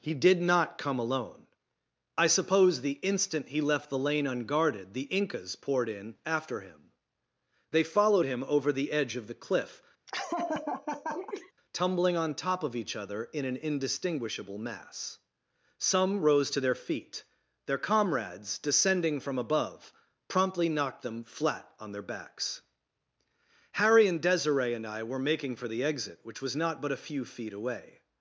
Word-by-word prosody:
He 160 +1 -3
did 180 +6 +6
not 175 -1 +3
come 140 -2 -1
alone. 120 0 -3 0.7
I 170 - +6
suppose 185 -2 +6
the 140 +1 -2
instant 190 -6 +1
he 150 +2 0
left 145 -1 0
the 135 - 0
lane 145 +1 +1
unguarded 125 - 0
the 130 +3 -3
Incas 160 - -2
poured 130 -4 -1
in 110 0 -8
after 155 -6 -2
him. 85 -7 -20 0.8
They 160 0 +4
followed 205 +2 +5
him 130 0 -3
over 145 0 +3
the 140 +2 -2
edge 130 -5 0
of 110 - -8
the 120 - -8
cliff, - - -3 1.9
tumbling 180 0 +2
on 160 -2 0
top 185 +2 -2
of 135 -5 -3
each 115 -2 -4
other 105 +2 -6
in 145 -3 -3
an 130 0 -2
indistinguishable 135 - -3
mass. 115 +2 -8 0.6
Some 190 +2 +3
rose 145 -2 +5
to 140 - 0
their 130 -1 +2
feet; - - -6 0.4
their 135 - 0
comrades, 115 - 0
descending 165 0 +4
from 135 -1 -4
above, 150 +6 -2 0.4
promptly 185 -2 +2
knocked 145 -4 -2
them 115 -1 -6
flat 115 - -3
on 105 -1 -11
their 100 0 -7
backs. - - -5 1.1
Harry 220 0 +8
and 170 -3 0
Desiree 150 -8 +3
and 110 -1 -6
I 110 +1 -6
were 130 +4 -2
making 145 -5 0
for 120 +1 -7
the 115 +3 -3
exit, 140 - -2
which 115 - -11
was 135 0 -3
not 165 0 -1
but 145 - -2
a 135 - -4
few 140 -4 -4
feet 110 -3 -9
away. 120 +4 -7
145 Hz, 155 wpm, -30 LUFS, 120-165 Hz, 1.9 s, Harry